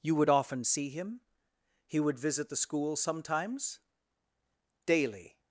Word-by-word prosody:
"You 160 +1 +1
would 150 -1 +4
often 140 -3 +3
see 140 +5 +2
him? 185 - -8 0.6
He 155 - -1
would 150 -2 +1
visit 150 +2 -1
the 145 - -8
school 150 +1 0
sometimes?" 160 - -2 1.1
"Daily." 135 - +1
150 Hz, 130 wpm, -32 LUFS, 140-160 Hz, 1.1 s, would